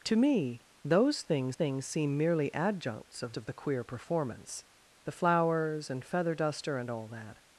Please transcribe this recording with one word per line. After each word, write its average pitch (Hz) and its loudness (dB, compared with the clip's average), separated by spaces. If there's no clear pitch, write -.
To 226 2
me, 214 2
those 214 4
things 131 0
things 135 -2
seem 143 0
merely 156 2
adjuncts 160 -4
of 117 -8
of 113 -8
the 135 -8
queer 131 -2
performance, 127 -4
the 143 -4
flowers 160 2
and 131 -6
feather 170 0
duster 151 -2
and 123 -4
all 113 -6
that." 110 -14